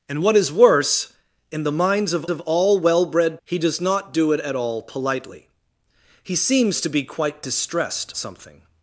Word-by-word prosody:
And 145 +2 -5
what 215 +4 +3
is 205 -2 +4
worse, - - +4 0.4
in 155 0 -6
the 150 - -1
minds 185 +4 0
of 170 -2 -3
of 170 -2 -4
all 175 +5 +2
well 170 +1 +3
bred 165 -1 0
he 175 - -3
does 165 0 -1
not 195 +2 -2
do 160 -1 +1
it 150 - 0
at 135 -2 -5
all 115 -3 -4
politely. 135 -1 -6 0.8
He 185 - -6
seems 220 +3 +2
to - - -2
be 145 -2 -1
quite 150 +1 -5
distressed 125 -3 -3
something. - - -10
165 Hz, 185 wpm, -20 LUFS, 150-185 Hz, 0.8 s, is